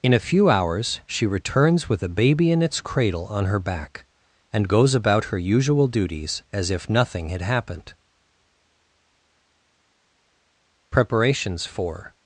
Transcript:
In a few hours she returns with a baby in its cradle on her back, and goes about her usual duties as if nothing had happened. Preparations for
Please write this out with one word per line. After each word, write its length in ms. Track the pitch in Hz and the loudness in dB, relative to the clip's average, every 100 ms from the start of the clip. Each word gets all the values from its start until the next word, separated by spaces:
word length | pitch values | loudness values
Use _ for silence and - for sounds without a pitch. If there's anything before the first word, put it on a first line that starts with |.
In 100 | 127 | 4
a 60 | 120 | 2
few 300 | - 180 202 | 4 4 4
hours 500 | 101 87 87 120 - | 4 2 -2 -4 -8
she 220 | - - 107 | -8 -2 -2
returns 600 | 95 - 135 151 170 - | -2 -2 2 4 2 0
with 140 | 107 | -4
a 80 | 92 | -2
baby 400 | 90 123 151 170 | 2 2 4 2
in 140 | 165 | 2
its 180 | 165 - | 0 -4
cradle 460 | - - 113 85 90 | -6 -2 -2 -2 -6
on 180 | 101 | -4
her 140 | 98 101 | 0 -2
back, 460 | 95 87 76 - _ _ _ _ _ | -2 -6 -8 -16 _ _ _ _ _
and 160 | 107 98 | -2 2
goes 280 | 104 135 | 4 4
about 300 | 131 107 104 | 4 2 2
her 120 | - 98 | 0 -4
usual 480 | 87 117 135 147 | 0 2 2 2
duties 560 | 139 117 90 78 76 - _ | 2 2 -2 -4 -8 -10 _
as 200 | 101 90 | -6 -2
if 180 | 92 - | -4 0
nothing 400 | 113 123 107 98 | 0 0 -4 -6
had 120 | 90 | -6
happened. 520 | 90 123 - 85 - - _ _ _ _ _ _ _ _ _ _ _ _ _ _ _ _ _ _ _ _ _ _ _ _ _ _ _ _ _ | -4 -4 -4 -14 -14 -20 _ _ _ _ _ _ _ _ _ _ _ _ _ _ _ _ _ _ _ _ _ _ _ _ _ _ _ _ _
Preparations 760 | - 120 113 120 143 101 87 - | 0 2 2 2 0 -4 -6 -8
for 480 | - 87 78 - _ | -6 -6 -6 -16 _